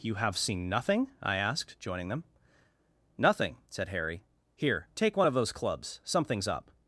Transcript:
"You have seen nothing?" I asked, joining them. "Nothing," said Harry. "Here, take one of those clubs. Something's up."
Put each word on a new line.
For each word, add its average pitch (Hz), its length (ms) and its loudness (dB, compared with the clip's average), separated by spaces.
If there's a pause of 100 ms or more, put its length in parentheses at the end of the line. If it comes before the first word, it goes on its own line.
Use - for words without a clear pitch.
"You 113 120 -2
have 104 220 0
seen 90 300 -2
nothing?" 202 420 2 (120)
I 98 160 0
asked, 104 420 -2
joining 90 300 -4
them. 139 140 -4 (920)
"Nothing," 123 400 4 (120)
said - 200 -4
Harry. 85 340 -4 (320)
"Here, 120 400 0
take 220 220 0
one 185 120 4
of 139 80 4
those 123 180 2
clubs. - 520 -4
Something's 123 440 0
up." 78 220 -4 (180)